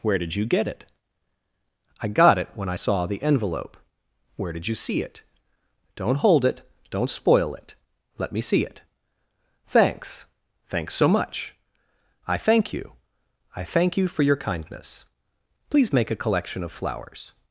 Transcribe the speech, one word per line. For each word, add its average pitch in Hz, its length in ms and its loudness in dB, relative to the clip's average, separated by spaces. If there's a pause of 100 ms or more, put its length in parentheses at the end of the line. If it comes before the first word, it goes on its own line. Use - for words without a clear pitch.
Where 104 160 0
did 85 180 -4
you 104 100 0
get 180 220 0
it. - 180 -10 (1160)
I 113 60 -4
got 113 300 6
it 90 180 -4
when 98 140 -4
I 90 80 -2
saw 92 300 0
the 98 160 -6
envelope. 110 560 -2 (580)
Where 90 180 -6
did 85 140 -6
you 113 80 -2
see 170 260 -4
it. - 220 -10 (720)
Don't 107 220 0
hold 151 280 4
it. 131 160 0 (300)
Don't 110 180 -2
spoil 92 460 2
it. - 200 -20 (420)
Let - 160 -4
me 110 80 -2
see 135 220 2
it. - 200 -8 (840)
Thanks. - 600 0 (420)
Thanks 82 260 -4
so 151 140 2
much. - 460 -2 (720)
I 90 100 0
thank - 360 2
you. - 200 -8 (600)
I 92 80 -6
thank 175 340 0
you 190 100 0
for 156 160 -2
your 143 140 2
kindness. - 680 -8 (640)
Please 269 240 2
make 120 180 2
a 113 40 0
collection 92 480 -2
of 85 80 -6
flowers. - 640 -8 (180)